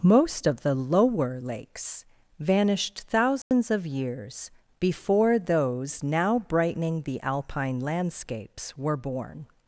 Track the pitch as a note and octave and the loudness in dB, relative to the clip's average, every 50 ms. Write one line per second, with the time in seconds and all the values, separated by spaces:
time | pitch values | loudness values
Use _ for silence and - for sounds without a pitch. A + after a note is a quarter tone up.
0 | - F3 G#3 C4 D#4+ E4 - - - E3 C3 A2+ - D3 C3+ C3 C3 C3 D#3+ F#3+ | 8 8 8 8 6 4 -2 0 0 0 0 0 -2 -2 0 0 0 2 4 4
1 | A3+ B3+ A#3+ F3 C3+ B2 B2+ B2+ B2 B2+ A#2 A2 A2+ _ _ - - - - - | 4 4 2 0 -2 -2 -4 -6 -8 -8 -8 -8 -12 _ _ -14 -14 -12 -14 -16
2 | - _ _ _ _ _ _ - D3+ E3+ F#3+ G3+ G#3 G3+ G3+ F3+ - - _ - | -20 _ _ _ _ _ _ -6 0 2 4 4 4 4 2 0 -2 -6 _ -14
3 | - - - A3+ A#3 C4 C#4 B3+ - _ B3+ B3 A3+ - A3+ G3+ F3 D#3+ C3+ C3+ | -8 -2 0 2 2 2 0 -2 0 _ 2 2 2 2 -2 -2 -2 -4 -4 -4
4 | C3 B2 B2 B2 G#2 A2 - - - - - _ _ _ _ _ F3+ F#3 E3 - | -4 -4 -6 -8 -10 -12 -14 -16 -16 -18 -20 _ _ _ _ _ 0 0 0 -2
5 | - - G3 G#3 A3 A3+ A#3 A#3 F3 E3+ E3+ D#3+ C#3 B2+ B2 B2 C3 C#3+ - - | 0 2 4 4 6 4 4 2 2 2 2 2 2 2 0 -4 -6 -8 -8 -6
6 | - C#3+ D3+ D#3+ F3 G3+ A#3 B3 G3+ - D#3+ E3 E3 E3+ - E3 E3 D#3+ E3 D#3+ | -4 0 0 2 2 2 0 0 0 0 2 2 2 2 0 -2 -2 -2 -2 -4
7 | C#3+ - C3 - - C3+ C3+ C#3+ C#3 - - D3 C3+ C3 C3 B2+ B2+ D3 D#3+ F3 | -4 -4 -6 -4 -4 -4 -4 -4 -4 -6 -4 -4 -2 -2 -2 -2 -2 -2 -2 -2
8 | F3+ E3+ - - - - A#2+ A2 G2+ - _ - - - - C#3 C3+ D3+ D3+ C#3 | -2 -4 -4 -8 -10 -10 -10 -10 -10 -14 _ -14 -16 -14 -10 -6 -2 -2 -2 -2
9 | A#2+ C#3 B2+ C3 A2+ A#2+ - D#3 D3 _ _ _ _ | -4 -6 -6 -6 -8 -10 -12 -16 -16 _ _ _ _